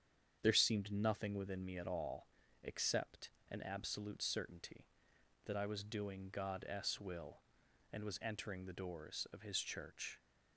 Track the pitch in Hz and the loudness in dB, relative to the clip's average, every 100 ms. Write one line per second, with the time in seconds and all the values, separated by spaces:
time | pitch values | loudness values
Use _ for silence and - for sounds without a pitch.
0 | _ - - _ 110 - - 107 101 101 | _ -20 -20 _ 8 8 8 4 4 4
1 | 110 107 104 101 98 92 92 90 95 87 | 4 4 0 0 0 -2 -2 -2 0 0
2 | 73 67 - - - - - - - 110 | 0 -4 -8 -20 -20 -8 -6 -2 2 2
3 | - - - - - 107 90 98 - - | 0 -10 -14 -14 -8 -6 -2 -2 -2 -2
4 | 104 - - 110 - 85 - - - - | -4 -2 0 0 -2 -8 -12 -14 -18 -20
5 | - - - _ - 104 104 104 104 110 | -20 -20 -20 _ -2 0 2 0 0 0
6 | 104 95 95 98 98 95 - 98 - - | 0 -2 -4 -2 0 0 -2 -2 -2 -2
7 | 98 85 73 - - - - - - 113 | -2 -2 -4 -10 -20 -20 -20 -20 -8 -4
8 | 104 95 117 104 - 92 92 92 92 85 | -2 0 -2 -2 -2 -2 -2 -2 -2 -2
9 | 82 - - 98 104 95 - - 76 - | -4 -6 -4 -6 -2 -2 0 -4 -6 -6
10 | - - _ - _ | -8 -8 _ -20 _